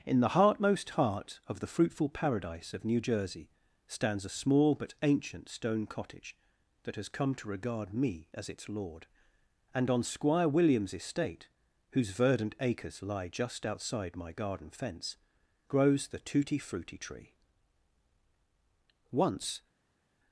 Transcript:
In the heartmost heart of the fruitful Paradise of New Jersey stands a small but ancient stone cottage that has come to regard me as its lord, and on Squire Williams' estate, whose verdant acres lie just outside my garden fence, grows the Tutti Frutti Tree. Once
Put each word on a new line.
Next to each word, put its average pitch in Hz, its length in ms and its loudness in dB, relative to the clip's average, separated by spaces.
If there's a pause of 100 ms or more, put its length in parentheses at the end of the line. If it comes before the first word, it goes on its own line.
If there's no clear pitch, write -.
In 131 160 4
the 120 100 6
heartmost 202 640 4
heart 107 540 0
of 110 140 -6
the 104 80 -4
fruitful 165 420 2
Paradise 92 640 -2
of 90 100 -8
New 113 160 2
Jersey 101 500 -2 (380)
stands 104 380 -2
a 95 40 -8
small 143 440 4
but 123 300 -4
ancient 143 440 0
stone 110 380 -2
cottage - 500 -10 (480)
that - 120 -8
has 104 120 -8
come 135 280 -2
to - 120 -12
regard 104 460 -4
me 104 400 -2
as - 160 -10
its - 180 -12
lord, 95 380 -8 (680)
and 127 160 2
on 123 100 4
Squire 160 460 2
Williams' 135 480 4
estate, - 540 -6 (440)
whose 120 160 2
verdant 110 500 2
acres 113 440 -2
lie 95 240 -4
just - 360 -6
outside 101 520 -4
my 85 160 -8
garden 90 400 -6
fence, 87 460 -8 (500)
grows 139 400 4
the - 120 -10
Tutti 143 380 0
Frutti - 400 -8
Tree. - 380 -14 (1800)
Once 131 500 0 (720)